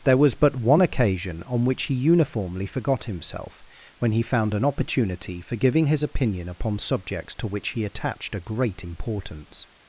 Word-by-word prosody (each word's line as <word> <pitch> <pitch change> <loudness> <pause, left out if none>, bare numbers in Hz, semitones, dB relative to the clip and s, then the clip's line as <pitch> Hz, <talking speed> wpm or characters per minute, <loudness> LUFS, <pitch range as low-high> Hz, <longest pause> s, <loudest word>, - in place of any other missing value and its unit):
There 130 -3 +6
was 145 -2 +6
but 145 -2 +3
one 130 +7 +5
occasion 95 - +1
on 120 -1 -1
which 130 0 +1
he 140 - -1
uniformly 125 - +2
forgot 130 +4 -1
himself, 95 - -5 0.3
when 120 -2 +1
he 115 +2 +2
found 115 -3 0
an 105 +3 0
opportunity 110 -11 -1
for 105 - -6
giving 135 +7 +3
his 150 0 +4
opinion 105 -12 -2
upon 105 +4 -4
subjects - - 0
to - - -5
which 105 0 -3
he 115 - -3
attached 105 - -4
a - - -3
great 110 -1 -3
importance. 85 -1 -8
115 Hz, 175 wpm, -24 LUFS, 95-130 Hz, 0.3 s, There